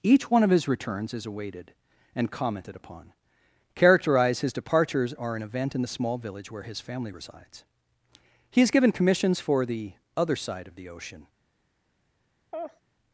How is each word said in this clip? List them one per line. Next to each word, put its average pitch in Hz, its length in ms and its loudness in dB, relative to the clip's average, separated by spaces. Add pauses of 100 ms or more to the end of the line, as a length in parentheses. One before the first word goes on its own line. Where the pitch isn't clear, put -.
Each 247 280 4
one 233 120 6
of 202 60 4
his 180 180 4
returns 110 460 -4
is 110 120 -10
awaited 101 480 -12 (420)
and 120 160 -2
commented 107 440 -6
upon; - 380 -20 (640)
characterized 139 680 4
his 135 120 -2
departures 139 600 0
are 117 240 -6
an 110 60 -8
event 127 340 -6
in 127 60 0
the 120 60 -2
small 120 300 -4
village 101 320 -12
where 107 140 -10
his 104 160 -10
family 123 320 -10
resides. - 560 -18 (840)
He - 120 4
is 240 100 6
given 254 200 6
commissions 185 500 2
for 135 240 2
the 110 280 -6 (240)
other 165 180 0
side 92 320 -8
of 87 80 -20
the 90 140 -14
ocean. 80 380 -16 (1900)